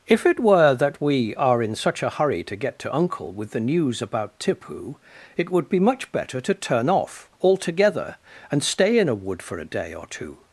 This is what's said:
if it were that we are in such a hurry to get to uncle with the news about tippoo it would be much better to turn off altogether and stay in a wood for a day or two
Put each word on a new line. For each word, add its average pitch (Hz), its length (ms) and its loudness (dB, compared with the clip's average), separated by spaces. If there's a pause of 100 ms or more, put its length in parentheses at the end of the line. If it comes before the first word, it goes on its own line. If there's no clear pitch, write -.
if - 180 4
it 349 140 4
were 175 340 6
that 143 260 0
we 139 360 0
are 123 260 2
in 107 140 -2
such - 260 -2
a 131 80 -2
hurry 117 360 0
to - 100 -8
get 117 240 -6
to - 160 -6
uncle 156 400 -2
with 104 180 -8
the 117 100 -4
news 135 400 0
about 110 380 -6
tippoo - 580 -6 (400)
it 175 140 -4
would 175 180 0
be 190 100 2
much 247 340 2
better - 280 -4
to - 140 -2
turn 127 340 0
off - 400 -2 (120)
altogether 185 760 2 (340)
and 143 120 0
stay 214 340 2
in 190 120 2
a 117 60 0
wood 95 280 -6
for 95 160 -10
a 78 60 -10
day 85 280 -8
or 80 140 -12
two - 320 -14 (140)